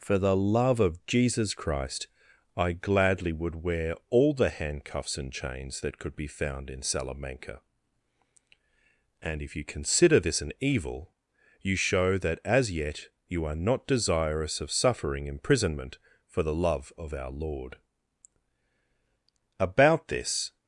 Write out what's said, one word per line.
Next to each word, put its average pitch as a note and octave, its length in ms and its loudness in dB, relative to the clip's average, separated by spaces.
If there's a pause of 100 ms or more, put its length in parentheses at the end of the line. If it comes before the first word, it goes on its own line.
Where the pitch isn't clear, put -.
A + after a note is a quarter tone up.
For G2+ 160 2
the F#2+ 180 4
love A2 440 4
of F2 260 2
Jesus A#2 480 2
Christ, C#2 540 -4 (500)
I F2+ 140 2
gladly F#2+ 600 2
would D#2+ 320 -4
wear E2 320 -2 (140)
all C#3 240 6
the B2 160 2
handcuffs D2 680 -6
and C2+ 160 -6
chains C2 500 -8
that - 180 -6
could - 180 -8
be D2+ 100 -6
found C#2 440 -6
in C2 120 -12
Salamanca. C2 800 -8 (1600)
And D#2 220 -6
if C#2+ 140 -10
you D2 80 -6
consider A#2+ 560 4
this E2 200 -2
an D2 200 -8
evil, D#2 540 -4 (460)
you F#2+ 140 0
show F#2 420 2
that E2 280 -2
as A2+ 260 2
yet D2+ 380 -6 (180)
you E2 180 -2
are D2+ 120 -2
not G#2 320 0
desirous D#2+ 720 0
of D2 100 -8
suffering C#2+ 560 0
imprisonment D2 720 -2 (300)
for F2 160 -2
the D#2 100 0
love D#2+ 420 0
of D#2 160 -10
Our C2 180 -8
Lord." C2+ 480 -8 (1800)
About C#3 480 6
this - 460 -4 (160)